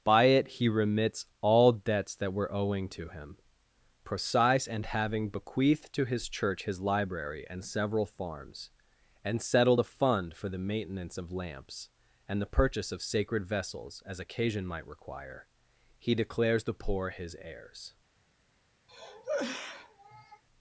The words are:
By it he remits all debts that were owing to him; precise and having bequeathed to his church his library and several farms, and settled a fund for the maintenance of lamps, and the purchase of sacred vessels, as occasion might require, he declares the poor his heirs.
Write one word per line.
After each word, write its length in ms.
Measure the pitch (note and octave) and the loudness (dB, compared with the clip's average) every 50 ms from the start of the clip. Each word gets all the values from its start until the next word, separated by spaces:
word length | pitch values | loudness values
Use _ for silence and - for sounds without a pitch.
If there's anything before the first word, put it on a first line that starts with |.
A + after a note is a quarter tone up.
| _ | _
By 200 | G#2+ G#2+ A2+ B2 | 8 6 8 8
it 240 | C3 C3+ C3+ - | 8 6 6 4
he 200 | - - - A#2+ | 0 -4 0 2
remits 580 | A2+ G#2+ A2 G#2+ G#2 G#2 G#2+ A2 A2 - - - _ _ _ | 4 4 4 4 4 4 2 2 0 -2 -4 -14 _ _ _
all 300 | - G#2 A2 A#2 B2 B2 | 4 6 8 10 10 8
debts 440 | A#2 G#2+ - A2+ G#2+ G2+ F#2+ - - | 8 6 0 0 0 0 -2 -4 -6
that 180 | _ G#2 G2 F#2+ | _ -4 -2 0
were 180 | G2+ G2 - | -2 -2 -2
owing 380 | G2 G2+ G2+ G2+ G2+ G2 F#2+ F#2 | 0 0 0 0 0 -2 -2 -6
to 200 | - - F#2+ E2 | -8 -10 -12 -10
him; 280 | F2+ E2 D2 D2+ - _ _ _ _ _ _ _ _ _ _ _ _ _ _ | -12 -12 -14 -14 -16 _ _ _ _ _ _ _ _ _ _ _ _ _ _
precise 640 | - G#2 F#2+ - - - A#2+ A#2 B2 C3 C3 - | -6 -6 -4 -4 0 2 4 6 6 4 2 0
and 180 | - A2+ A2 G#2+ | -2 -6 -6 -6
having 440 | - - A2 A2 A2 A2 A2 A2 G#2 | -4 -2 -2 -2 0 -2 -2 -4 -4
bequeathed 640 | - G2+ - - - C3 C3 C#3+ D3+ D3+ - - - | -6 -8 -10 -4 -2 2 4 4 4 2 -2 -8 -4
to 120 | - C3+ | -4 -2
his 220 | A2+ B2 A#2 - | -2 -2 -4 -4
church 360 | - - - - G2+ F#2+ - - | -6 -4 -2 0 0 0 -2 -4
his 160 | - F#2+ F2+ | -6 -6 -2
library 640 | F#2+ G2 G2 G#2 G#2 F#2 F2+ E2 D2 D2 D2+ D2 - - | 0 0 2 2 0 -2 -4 -6 -6 -6 -8 -8 -10 -10
and 140 | F2+ F#2 F#2 | -10 -10 -10
several 420 | - - G#2+ G#2 G#2 A2 A2 G#2 | -6 -2 -2 -2 0 0 -2 -2
farms, 680 | - _ - F#2+ E2+ D#2 C#2+ C2+ - - - - - _ _ _ _ _ _ _ _ _ _ _ | -2 _ -8 -8 -6 -6 -10 -12 -16 -16 -16 -16 -18 _ _ _ _ _ _ _ _ _ _ _
and 180 | G2 A2+ A2+ | -4 -4 -4
settled 400 | - - - B2 B2 B2+ B2 A#2+ | -2 2 4 6 6 8 6 6
a 40 | |
fund 520 | A2+ - - _ C3+ C3 A#2 G2 F2+ E2+ - | 4 -2 -2 _ 2 2 2 2 0 -4 -10
for 140 | - - G2 | -8 -8 -6
the 100 | F#2 F#2 | -6 -4
maintenance 580 | F#2 G2 G#2 A2 G2 E2 F#2+ F#2 F2+ E2 - | -4 -2 -2 -4 -4 -6 -8 -8 -8 -8 -8
of 160 | F#2+ F2 E2 | -10 -8 -6
lamps, 580 | F#2 F#2 F2+ E2+ C#2+ C2+ - - - - - _ _ _ _ _ _ _ _ | -6 -6 -6 -6 -10 -12 -14 -16 -16 -16 -16 _ _ _ _ _ _ _ _
and 140 | - G2+ G#2 | -4 -2 -2
the 60 | G2+ | -2
purchase 460 | - - - C3 C3 - G#2+ F#2 - | 2 2 4 4 4 2 -4 -6 -6
of 100 | G2+ F#2 | -8 -10
sacred 420 | - - - A2 G2+ - A#2 G#2+ F#2+ | -8 -2 -2 -2 -2 0 -2 -4 -2
vessels, 580 | F2+ G#2+ G2 F2+ - - C#2+ A1+ C#2+ - - _ | -2 -4 -4 -4 -6 -10 -12 -12 -14 -16 -16 _
as 120 | F#2+ F#2+ F2 | -12 -10 -10
occasion 460 | F2+ - - - A#2 A#2 G#2+ G#2 F#2 | -10 -10 -4 -2 -2 0 0 -2 -4
might 220 | F2+ E2+ D#2+ - | -6 -8 -8 -10
require, 600 | - C2+ _ - - C2 C#2 C#2 C2+ C2 - - _ _ _ _ _ _ _ _ _ _ _ | -12 -16 _ -14 -14 -12 -12 -12 -14 -16 -18 -20 _ _ _ _ _ _ _ _ _ _ _
he 160 | - A#2+ A#2 | -2 -2 0
declares 500 | G#2+ A2 _ - - A#2 A2+ A2+ A2 - | 0 -2 _ -2 0 2 2 2 0 -2
the 100 | - A2 | -4 -8
poor 360 | _ - G#2+ G2+ F#2+ F#2 F#2 | _ -2 -2 -2 -2 -4 -6
his 260 | - - F2+ E2 D#2 - | -8 -10 -12 -12 -12 -14
heirs. 540 | - E2 C#2+ - A2 - _ - - - _ _ _ _ _ _ _ _ _ _ _ _ _ _ _ _ _ _ _ _ - - - - G#4 A4 - B4+ D5+ - - B3 B3+ - - - - - - - _ G4 G4+ G#4 G#4+ G#4+ G#4+ _ G#4 G#4 _ _ _ _ | -16 -16 -16 -16 -18 -20 _ -18 -20 -20 _ _ _ _ _ _ _ _ _ _ _ _ _ _ _ _ _ _ _ _ -20 -20 -20 -20 -20 -14 -6 -2 -2 -2 -2 -4 -6 -8 -10 -12 -14 -16 -20 -20 _ _ -20 -20 -20 -20 -20 _ -20 _ _ _ _ _